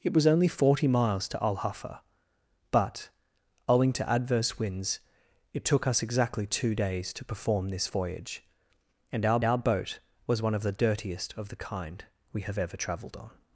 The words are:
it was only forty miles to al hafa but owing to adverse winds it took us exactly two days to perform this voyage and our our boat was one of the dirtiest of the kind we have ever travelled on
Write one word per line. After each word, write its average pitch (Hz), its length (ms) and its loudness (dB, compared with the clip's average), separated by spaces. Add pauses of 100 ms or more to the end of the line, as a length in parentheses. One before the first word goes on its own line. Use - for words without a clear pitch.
it - 120 -2
was 151 120 4
only 165 220 6
forty 143 400 4
miles 120 420 2
to - 140 -4
al 104 140 0
hafa - 420 -6 (720)
but - 380 2 (600)
owing 127 240 6
to - 160 -2
adverse 120 480 0
winds 95 420 -4 (540)
it - 100 -4
took - 220 2
us 123 160 2
exactly 120 460 0
two 113 260 0
days 95 400 -2
to - 120 -10
perform 98 440 -2
this 92 180 -4
voyage 90 600 -6 (680)
and 107 140 -2
our 113 180 4
our 120 140 2
boat 107 420 -2 (280)
was 117 140 0
one 110 140 0
of 104 80 -2
the 104 100 0
dirtiest 104 640 -2
of 104 140 -10
the 98 60 -10
kind 90 480 -8 (280)
we 104 100 -4
have 101 140 -6
ever 90 200 -2
travelled - 400 -6
on 113 140 -14 (240)